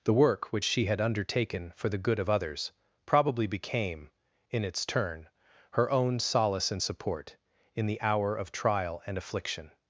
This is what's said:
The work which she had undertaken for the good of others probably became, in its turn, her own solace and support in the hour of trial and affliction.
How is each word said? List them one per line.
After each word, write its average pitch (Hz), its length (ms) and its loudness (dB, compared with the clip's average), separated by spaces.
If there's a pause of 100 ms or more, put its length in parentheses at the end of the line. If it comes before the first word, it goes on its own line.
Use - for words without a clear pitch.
The 110 100 4
work 120 380 4
which 104 140 -2
she - 220 0
had 101 160 0
undertaken 104 760 -2
for - 140 -2
the 101 80 -2
good 104 220 0
of 98 100 -2
others 90 420 -2 (340)
probably 139 420 4
became, 92 640 -4 (380)
in 117 140 0
its 95 220 -4
turn, 85 420 -4 (440)
her 120 200 2
own 127 300 2
solace 104 500 2
and 95 100 -4
support - 560 -6 (380)
in 110 140 0
the 107 140 -2
hour 107 340 2
of 101 160 -6
trial 95 540 0
and 95 100 -4
affliction. 87 540 -6 (200)